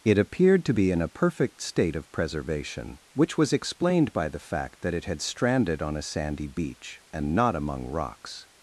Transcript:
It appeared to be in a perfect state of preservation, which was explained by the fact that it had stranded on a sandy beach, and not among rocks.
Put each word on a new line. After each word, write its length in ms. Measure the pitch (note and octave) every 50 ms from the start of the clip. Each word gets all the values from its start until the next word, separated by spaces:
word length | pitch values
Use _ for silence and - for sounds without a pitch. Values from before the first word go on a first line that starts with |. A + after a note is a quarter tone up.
| _
It 140 | A3 G#3
appeared 480 | G2 G2+ - - - F3+ F#3 F#3+ F#3 -
to 80 | -
be 220 | B2 G#2 G2 F#2
in 80 | F2+ E2+
a 80 | E2
perfect 560 | D#2+ _ - F3 F3+ - - D3 A#2 _ -
state 340 | - - - - G#2+ E2 D2
of 160 | D#2+ - _
preservation, 880 | - - E2+ D#2 D#2+ D#2 B1+ D2+ D#2 D2 C#2+ - - - A#1 B1 C2 - _ _ _
which 240 | C3 D#3+ - -
was 160 | - D#3 C3 D3
explained 580 | C3 - - - _ E3+ F3 F3+ F3 D3+ G#2+
by 160 | - F#2+ D#2+
the 120 | D2+ C#2+ D#2+
fact 420 | - - - D#2 C#2 B1+ - _
that 120 | - F2+
it 120 | E2+ E2 -
had 180 | G2 F2 D2
stranded 600 | - - - - C3 B2 B2+ C3 A2+ E2+ D#2+ D2
on 140 | D2+ D2+ D2+
a 60 | D2+
sandy 460 | D2 - - E2+ D2+ D2+ D2 D2 D2+ C#2+
beach, 520 | C2+ - E2+ C2+ B1 _ - - - - _ _
and 200 | - D#2+ D2 D2
not 220 | D#2+ G#2+ B2 A#2+ F#2
among 320 | D#2 D2 D2 C#2+ C2 B1+
rocks. 640 | B1 C#2+ D#2+ D2 A#1+ - - - - - - - _ _ _